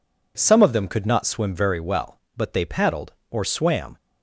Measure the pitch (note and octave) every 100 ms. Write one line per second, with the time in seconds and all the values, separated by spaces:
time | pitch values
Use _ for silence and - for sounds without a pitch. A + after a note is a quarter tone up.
0 | _ _ _ - - A3+ F#3+ A2+ G2 A2+
1 | G2+ A#2+ - - G2+ F2+ G2+ F2 E2 E2
2 | A#1 - _ - A2 F#2+ E2+ - G3 D2+
3 | - _ _ A2+ G2 - E3 B2 C2+ -
4 | _ _